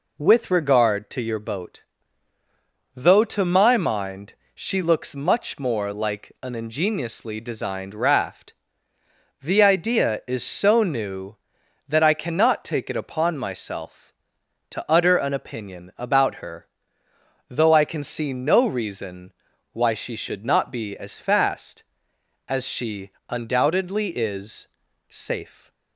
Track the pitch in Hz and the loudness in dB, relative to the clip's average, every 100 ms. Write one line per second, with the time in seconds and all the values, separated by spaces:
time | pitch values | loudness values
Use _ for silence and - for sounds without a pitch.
0 | _ _ 151 233 - 180 139 127 117 101 | _ _ 4 4 4 0 4 4 4 2
1 | - - 113 110 107 98 87 - _ _ | -4 -6 -2 -4 -2 -6 -6 -14 _ _
2 | _ _ _ _ _ _ _ _ _ - | _ _ _ _ _ _ _ _ _ 0
3 | 143 202 226 - 180 185 220 240 147 107 | 4 6 4 -2 2 4 4 4 0 -2
4 | 98 98 101 _ _ - - 190 165 160 | -4 -8 -14 _ _ -8 -4 -2 2 0
5 | - 139 151 240 - - 131 113 101 104 | 0 -4 0 0 -2 -4 -2 0 -2 -2
6 | 107 104 - _ 127 120 113 117 196 208 | -4 -4 -12 _ -8 -6 -6 -4 -2 -2
7 | 117 - 113 110 113 110 110 95 98 104 | -4 -6 -6 -6 -6 -6 -4 -4 -8 -2
8 | 127 135 87 - - _ _ _ _ _ | 2 2 2 -8 -20 _ _ _ _ _
9 | _ _ _ _ 139 202 202 190 208 240 | _ _ _ _ 0 4 6 4 0 2
10 | 127 107 - 127 - - 202 233 202 127 | 2 0 -2 -2 0 2 4 4 2 -2
11 | 101 95 95 107 _ _ _ _ _ 151 | -4 -6 -8 -12 _ _ _ _ _ 2
12 | 156 156 170 165 240 - - 147 - 117 | 4 2 -2 0 2 0 -2 -4 -2 -6
13 | - - 170 156 104 95 - 87 82 - | -4 -2 -2 -2 -6 -6 -6 -6 -8 -14
14 | - _ _ _ _ _ _ - - 165 | -20 _ _ _ _ _ _ -10 2 2
15 | 170 180 139 139 - 123 101 90 90 - | 4 2 0 -4 -6 -10 -8 -12 -14 -10
16 | 120 135 131 - 87 85 _ _ _ _ | 0 2 2 -2 -12 -12 _ _ _ _
17 | _ _ _ _ _ 123 160 156 151 156 | _ _ _ _ _ 2 6 6 4 0
18 | 143 - 151 127 131 202 247 127 107 98 | -2 0 -2 -2 2 4 4 0 -4 -6
19 | 98 90 92 _ _ _ _ 113 120 110 | -10 -12 -18 _ _ _ _ 0 0 0
20 | - 113 - 101 113 165 131 123 104 98 | -4 -6 -4 -4 0 0 0 -6 -6 -6
21 | 101 - - 202 123 - - - _ _ | -8 -6 0 2 0 -2 -12 -16 _ _
22 | _ _ _ _ - 135 - - 120 104 | _ _ _ _ -4 -2 0 0 -2 -6
23 | 95 _ _ 123 113 123 143 180 180 202 | -10 _ _ -8 0 2 2 2 -2 -4
24 | 208 123 110 98 101 - - _ _ _ | -4 -2 -2 -2 -6 -10 -10 _ _ _
25 | _ - - 104 - - _ _ _ | _ -6 -4 -4 -6 -18 _ _ _